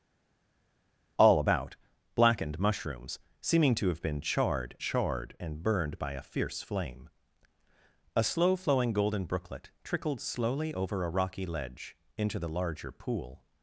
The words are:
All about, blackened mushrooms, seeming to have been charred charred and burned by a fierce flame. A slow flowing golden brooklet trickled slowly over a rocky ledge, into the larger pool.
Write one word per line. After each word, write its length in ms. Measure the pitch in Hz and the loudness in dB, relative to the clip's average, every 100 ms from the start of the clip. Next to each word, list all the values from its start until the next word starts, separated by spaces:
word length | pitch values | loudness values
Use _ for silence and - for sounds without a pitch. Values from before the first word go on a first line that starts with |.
| _ _ _ _ _ _ _ _ _ _ _ - | _ _ _ _ _ _ _ _ _ _ _ 6
All 200 | 110 85 | 8 8
about, 380 | 76 78 69 - _ _ _ | 4 0 -2 -14 _ _ _
blackened 440 | - 117 117 73 76 | 4 4 4 -4 0
mushrooms, 600 | 104 104 - 62 64 - _ _ | 0 0 -6 -8 -10 -14 _ _
seeming 340 | - 165 147 117 | 0 4 4 4
to 120 | 95 | 2
have 140 | 80 | 0
been 180 | 82 73 | -2 -2
charred 560 | - - 113 69 64 - | -2 0 0 0 -4 -8
charred 600 | - 127 92 62 58 - | -4 -2 0 -2 -6 -8
and 240 | 82 76 | -6 -2
burned 360 | 95 101 76 76 | 0 0 0 -2
by 160 | 73 | -6
a 80 | 67 | -6
fierce 400 | - 139 95 - | -6 -4 -4 -6
flame. 480 | - 101 78 62 67 _ _ _ _ _ _ _ _ _ _ 117 | -6 -4 -4 -8 -18 _ _ _ _ _ _ _ _ _ _ -2
A 80 | |
slow 320 | 113 - 180 185 | 0 2 2 2
flowing 380 | - 135 120 | 2 2 2
golden 320 | 104 104 101 87 | 2 2 0 -2
brooklet 460 | 90 - 65 - _ | -4 -4 -14 -14 _
trickled 380 | - 170 156 135 | -6 -4 -2 -4
slowly 520 | - - 117 139 156 | -6 -2 -2 -2 -4
over 300 | 95 95 101 | -2 -2 0
a 60 | 85 | 0
rocky 360 | 92 92 - 92 | 0 0 -2 -4
ledge, 500 | 80 65 64 - - _ - | -4 -6 -10 -16 -18 _ -4
into 220 | 107 95 | -2 -2
the 100 | 82 | -2
larger 440 | 82 90 78 67 | -2 -2 -4 -10
pool. 520 | - - 110 64 64 _ _ | -8 -4 -4 -6 -14 _ _